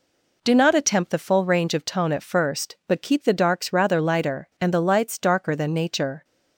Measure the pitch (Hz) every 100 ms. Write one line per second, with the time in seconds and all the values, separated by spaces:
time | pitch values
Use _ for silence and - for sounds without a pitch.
0 | _ _ _ _ - 247 277 320 - 202
1 | 180 170 - 190 185 175 170 160 - 190
2 | 165 147 - 180 151 - - - - 170
3 | - 285 - 196 175 180 - 180 196 170
4 | 160 165 160 135 - _ 180 175 175 202
5 | 226 - 185 185 - 151 151 165 170 -
6 | 139 139 _ _ _